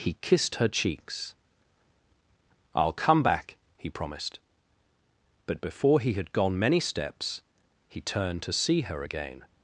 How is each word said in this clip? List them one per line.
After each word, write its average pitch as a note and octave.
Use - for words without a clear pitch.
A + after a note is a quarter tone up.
He E2
kissed -
her A#2
cheeks. -
"I'll D#2+
come D#3
back," -
he -
promised. D2+
But -
before C#3
he A2+
had F#2
gone F#2+
many B2+
steps -
he -
turned F2+
to -
see E3+
her E2
again. C#2+